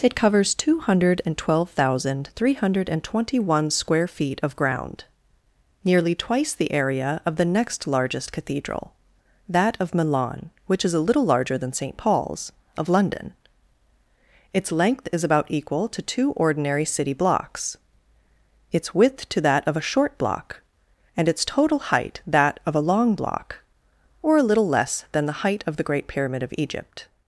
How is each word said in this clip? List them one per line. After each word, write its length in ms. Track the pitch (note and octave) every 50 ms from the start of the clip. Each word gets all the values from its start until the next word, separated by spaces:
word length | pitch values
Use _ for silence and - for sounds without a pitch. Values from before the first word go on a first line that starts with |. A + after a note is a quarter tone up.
It 140 | - B3 -
covers 400 | - - G#3 G#3 G#3 G3 - -
two 240 | - - D#4 D#4+ E4
hundred 420 | - - F#3+ F3+ F3+ F3+ F3+ F3+ - E3 D#3
twelve 320 | - - - D#3 D#3+ F3 F3
thousand 640 | - - C#3 C3 C3 B2+ - C3+ C3+ C#3 C#3 - _
three 200 | - A3 C4+ C#4
hundred 340 | - - F#3+ F#3 F#3+ F#3 - D#3+ D#3+ -
twenty 440 | - - A3 A#3 - - B3 G#3
one 220 | F3+ D#3 D3+ D#3 D3+
square 380 | D3+ - - - E3 D#3+ E3+
feet 340 | F3 - - D#3 C#3 C3+ -
of 140 | - C#3+ -
ground, 480 | - D3 C3+ C3 - - - - - - _ _ _ _ _ _ _ _ _ _ _ _ _ _ _ _
nearly 320 | F#3 F3+ F3+ E3 E3+ E3+
twice 380 | - - - A#3 C4 D4+ D4+ -
the 180 | - - -
area 500 | - C#3+ C3+ C3+ C3+ C3 C3 C#3 D3+ E3 _
of 100 | E3+ D#3+
the 100 | D#3+ F3
next 400 | E3+ F3+ G#3+ A#3+ - - - -
largest 460 | D3+ C#3 C3 B2+ B2+ - C3 - -
cathedral, 600 | - - - - C#3 C#3+ - - - - - - _ _ _ _ _ _ _ _ _ _ _ -
that 280 | F3 F3 F#3+ A3 A3+ -
of 120 | F#3 E3 -
Milan, 580 | F3 D#3+ D#3 C#3+ C3 B2+ A#2 - - - D#3+ _ _ _
which 180 | - F#3+ F#3+ -
is 80 | F#3 E3+
a 80 | D#3+
little 240 | D#3 F#3 B3 D4+ C4
larger 320 | F3 B2+ B2 - - C3
than 160 | C3 C3 B2+ C3
Saint 240 | - C#3 C3+ -
Paul's, 560 | - - A3 G3 C3+ - - D2+ - - - _ _ _ _ _
of 100 | - D#3
London. 460 | E3+ F3 G3 G3+ D#3+ - - - - - _ _ _ _ _ _ _ _ _ _ _ _ _ _ _ _ _ _ _ _ _ _ _ -
Its 180 | F#3+ - -
length 380 | E3+ D#3+ F3 G#3+ C4+ - _ -
is 140 | - E3 E3
about 260 | D3+ D#3 D3+ D3 -
equal 380 | D#3+ D3+ - - C#3+ D3+ G#3 A#3
to 120 | - -
two 300 | F3+ - - - C4 C#4+
ordinary 540 | - - E3 D#3+ D3+ D3+ D3 C#3+ C#3+ C#3+ D#3
city 280 | - - - C#3+ C#3 C#3
blocks, 640 | - F3 F#3 D3+ - - - - - - - - _ _ _ _ _ _ _ _ _ _ _ _ _ _ _ _ _ _ _
its 240 | - E3+ - - -
width 320 | E3+ A3+ C4+ C4 - -
to 140 | _ - F3+
that 260 | D3+ D3 C3+ D3 -
of 80 | D#3 D3
a 140 | D#3 - -
short 280 | - C4+ C#4+ C#4+ -
block, 440 | _ C#3+ G#2 - - - _ - - _ _ _ _ _ _ _ _ _ _ _
and 100 | - D#3+
its 180 | E3 D#3+ - -
total 340 | - - - D4 D#4 D#4 C#4
height 420 | - - - B2 - - _ - _
that 360 | E3+ D3 D3+ C#3+ C#3+ - - _
of 80 | E3+ D#3
a 140 | D3+ D3+
long 280 | E3 F#3+ G#3+ A#3+ A#3+ G#3
block, 480 | - B2+ - - - - _ - - _ _ _ _ _ _ _ _ _ _ _ _ -
or 140 | D#4 D#4
a 60 | D4+ C4+
little 260 | G#3+ G#3+ A3+ G#3+ F3
less 340 | C#3 A2 A#2 - - - - _
than 140 | - D3+ D3
the 180 | D3 D3 - -
height 220 | G3 G3+ G#3 -
of 80 | E3 D3+
the 80 | D3+ D#3+
Great 240 | - D3 C#3+ -
Pyramid 340 | - - C#3 C#3 C3 C3 B2+
of 120 | C3 A#2+ -
Egypt. 520 | - D3+ C3 - - - _ _ - - _ _ _ _